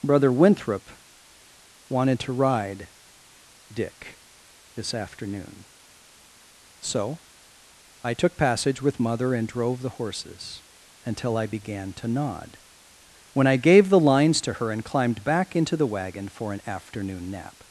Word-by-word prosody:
Brother 145 Hz, -2 st, +5 dB
Winthrop 130 Hz, -, +4 dB, 1.0 s
wanted 130 Hz, -1 st, +1 dB
to 130 Hz, 0 st, -5 dB
ride 110 Hz, -7 st, -1 dB, 0.8 s
Dick -, -, -9 dB, 0.6 s
this -, -, -5 dB
afternoon, 100 Hz, -2 st, -10 dB, 1.1 s
so -, -, -4 dB, 0.8 s
I 120 Hz, -1 st, -2 dB
took 175 Hz, +7 st, +1 dB
passage 130 Hz, +1 st, +1 dB
with 145 Hz, 0 st, 0 dB
mother 125 Hz, +2 st, 0 dB
and 115 Hz, -2 st, -2 dB
drove 120 Hz, +2 st, -3 dB
the 130 Hz, -, -4 dB
horses -, -, -9 dB, 0.4 s
until 115 Hz, 0 st, -3 dB
I 110 Hz, -, -1 dB
began 105 Hz, -3 st, -8 dB
to 115 Hz, +1 st, -11 dB
nod, 140 Hz, +5 st, -5 dB, 0.8 s
when 135 Hz, -1 st, +4 dB
I 135 Hz, 0 st, +6 dB
gave 190 Hz, +9 st, +9 dB
the 195 Hz, -1 st, +8 dB
lines 150 Hz, +1 st, +5 dB
to -, -, -4 dB
her 115 Hz, -2 st, -4 dB
and 110 Hz, +1 st, -5 dB
climbed 120 Hz, -3 st, -1 dB
back 175 Hz, -, 0 dB
into 165 Hz, 0 st, +1 dB
the 150 Hz, -, +2 dB
wagon 100 Hz, -3 st, -6 dB
for 110 Hz, 0 st, -8 dB
an 100 Hz, 0 st, -8 dB
afternoon 95 Hz, -2 st, -9 dB
nap. 95 Hz, -4 st, -12 dB
120 Hz, 135 wpm, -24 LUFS, 105-140 Hz, 1.1 s, gave